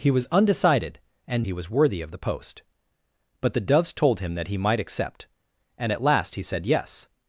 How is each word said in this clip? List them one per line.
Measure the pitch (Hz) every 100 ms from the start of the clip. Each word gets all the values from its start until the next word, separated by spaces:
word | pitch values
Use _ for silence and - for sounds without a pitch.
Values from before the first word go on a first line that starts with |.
He | 143
was | 127 123
undecided, | 180 214 190 175 135 76 - _ _ -
and | 120
he | 98
was | 90 85
worthy | 117 147 92
of | 80
the | -
post; | - 78 - - _ _ _ _ _ _ _ _
but | 123
the | 120
Doves | 95 143 170
told | - 147 104
him | 90
that | 85 85
he | 98
might | 101 113
accept, | 92 - 82 _ - _ _ _ _ -
and | 117
at | 104
last | 139 131 90
he | -
said | 90 87 92
'Yes.' | 147 - - - _